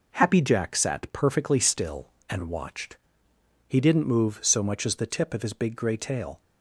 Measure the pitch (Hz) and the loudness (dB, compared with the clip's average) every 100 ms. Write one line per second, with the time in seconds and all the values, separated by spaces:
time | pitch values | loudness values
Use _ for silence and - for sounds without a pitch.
0 | _ - 175 180 135 110 87 - 95 71 | _ 2 6 6 4 2 2 -2 -2 -4
1 | - - 143 156 - 135 - - 85 71 | -8 0 0 0 0 2 2 0 -6 -8
2 | - _ - 95 85 85 69 - - - | -14 _ -8 -6 -4 -6 -8 -12 -14 -18
3 | _ _ _ _ _ _ _ 131 147 165 | _ _ _ _ _ _ _ 2 4 2
4 | 151 117 110 104 - 117 101 101 117 - | 2 2 2 0 0 2 0 -2 -4 -4
5 | 110 - 165 113 110 - 113 113 117 113 | -4 -4 -4 -4 -6 -4 -6 -2 -2 -2
6 | - 131 82 - _ _ | -4 -6 -6 -12 _ _